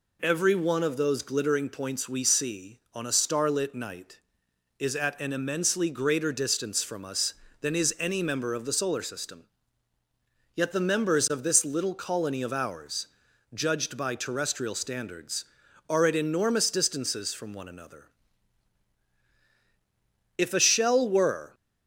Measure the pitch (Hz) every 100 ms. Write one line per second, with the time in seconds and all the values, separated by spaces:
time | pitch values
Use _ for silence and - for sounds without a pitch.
0 | _ _ 160 165 190 196 165 165 165 127
1 | 147 135 - 135 143 143 139 - 135 131
2 | - 131 127 - 131 98 95 120 _ 117
3 | 120 - - 151 151 143 139 123 113 90
4 | - - _ _ _ _ _ _ 139 143
5 | 147 - 143 135 135 151 170 175 170 127
6 | 139 156 156 127 135 - 113 98 - 107
7 | 95 95 - - - _ 147 165 160 -
8 | 170 190 170 135 123 117 120 - 196 135
9 | 95 92 - 87 _ _ _ _ _ _
10 | _ _ _ _ _ - 170 190 185 208
11 | 208 156 - 143 131 120 147 147 190 185
12 | - 180 156 135 123 135 123 82 73 -
13 | - _ _ _ _ 117 156 160 - 139
14 | 131 120 - 127 147 - 120 101 - 127
15 | 110 85 78 - - _ _ - - 156
16 | 165 156 156 165 220 226 - 185 170 147
17 | 123 110 101 - 110 101 92 90 82 76
18 | - _ _ _ _ _ _ _ _ _
19 | _ _ _ _ _ _ _ _ _ _
20 | _ _ _ - 175 190 - - 226 247
21 | 233 190 175 87 76 _ _ _